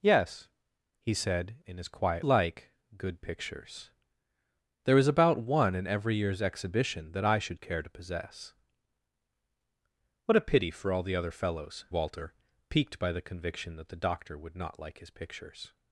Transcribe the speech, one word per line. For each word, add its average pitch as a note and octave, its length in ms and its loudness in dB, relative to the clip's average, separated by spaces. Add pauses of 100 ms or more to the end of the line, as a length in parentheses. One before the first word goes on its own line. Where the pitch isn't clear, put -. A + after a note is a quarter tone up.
Yes," F#3+ 460 4 (480)
he - 160 -2
said, F#2+ 540 -2
in F2+ 100 -12
his F2+ 100 -10
quiet E2+ 380 -2
like, G#2+ 480 2 (300)
good F#2 240 -6
pictures. - 680 -12 (920)
There C3 160 6
is C3+ 80 6
about D3+ 340 6
one A#2 340 4
in F#2 120 -2
every G#2 280 0
year's G2+ 280 0
exhibition F2+ 720 -2
that G2 120 -2
I G#2+ 140 4
should - 240 -8
care E2+ 180 -4
to D#2+ 80 -12
possess."" - 640 -10 (1700)
What A3+ 100 6
a A3 100 4
pity F#2 220 4
for F#2+ 240 -2
all F#2 80 2
the F#2 140 -2
other F2 160 0
fellows!" E2 600 -6
Walter, D#2+ 440 -4 (340)
piqued - 300 0
by F2+ 120 0
the F2 140 -4
conviction E2+ 520 -8
that D#2+ 120 -14
the F2 80 -12
doctor E2+ 400 -4
would E2 180 -14
not E2+ 240 -8
like D#2 200 -12
his - 100 -18
pictures. - 640 -14 (180)